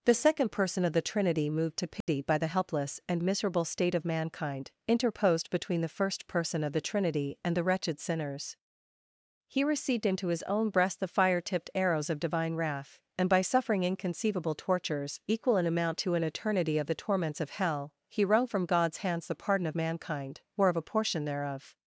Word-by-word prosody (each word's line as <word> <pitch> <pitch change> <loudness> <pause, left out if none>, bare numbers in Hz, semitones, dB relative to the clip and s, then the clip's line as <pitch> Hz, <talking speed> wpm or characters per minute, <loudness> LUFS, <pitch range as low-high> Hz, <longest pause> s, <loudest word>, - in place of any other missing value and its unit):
The 240 - +7
second 290 -2 +4
person 190 -1 0
of 170 -3 +1
the 165 - +4
Trinity 170 -6 +1
moved 160 +1 -1
to 180 - -1
pity 150 -3 -3
by 155 +1 +2
the 160 - 0
helpless 160 -5 -1
and 175 -1 0
miserable 185 -1 +1
state 175 +2 0
of 175 -3 +1
mankind, 160 -4 -4 0.2
interposed 215 -8 +3
between 175 -1 -1
the 165 -1 -4
first 195 -1 -1
person 165 -2 -1
of 150 - -3
the 160 - +1
Trinity 155 -9 -1
and 175 -1 0
the 175 - +2
wretched 185 -4 0
sinners; 150 -3 -4 0.9
he 275 - +1
received 270 -6 +1
into 190 -2 0
his 170 -1 0
own 215 +2 0
breast 185 -1 +2
the 190 - 0
fire 185 0 +4
tipped 180 -1 -4
arrows 175 -5 +2
of 160 -3 -1
divine 165 0 -1
wrath, 150 -4 -4
and 185 0 +2
by 185 -1 +6
suffering 215 -1 +2
inconceivable 180 -2 -1
tortures, 150 -6 -2
equal 225 +1 +2
in 175 -2 +2
amount 165 -1 0
to 180 -4 0
an 170 - +2
eternity 165 -1 0
of 150 -1 -1
the 165 - 0
torments 170 -6 -1
of 155 - -2
hell, 150 -6 -2
he 210 - 0
wrung 215 +5 +5
from 200 -6 -1
God's 170 -2 +2
hands 170 -5 -2
the 165 - -3
pardon 195 +1 0
of 155 - -4
mankind, 160 -4 -4
or 195 -2 +5
of 175 - 0
a 165 - -1
portion 215 -6 0
thereof. 145 -2 -5
170 Hz, 195 wpm, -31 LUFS, 160-195 Hz, 0.9 s, The